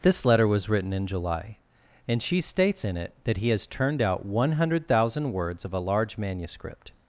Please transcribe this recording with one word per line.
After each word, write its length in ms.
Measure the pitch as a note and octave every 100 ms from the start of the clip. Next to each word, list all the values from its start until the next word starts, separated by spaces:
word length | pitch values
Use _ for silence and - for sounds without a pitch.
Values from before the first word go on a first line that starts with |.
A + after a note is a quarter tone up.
This 220 | F3+ -
letter 220 | B2+ A2+ A2
was 220 | G#2 G2
written 240 | G#2+ F#2
in 120 | F#2+
July, 520 | F#2+ F#2+ F2 E2 G2+ G#2+ _ _ _ _ -
and 140 | A#2
she 200 | - F3+
states 440 | - - F#3+ G3
in 120 | G#2
it 180 | F2 E2+ _
that 120 | - G#2+
he 120 | A2+
has 180 | A2 -
turned 340 | - C3+ D3
out 240 | G#2 F#2
one 280 | G2+ G#2 C#3
hundred 340 | D#3 E3 E3 D#3+
thousand 460 | A2+ A#2 D3 D3
words 320 | F#2 E2+ F2
of 80 | F#2
a 60 | F#2
large 380 | F2+ G2+ A2 -
manuscript.. 760 | G2+ F#2 E2+ - - - - _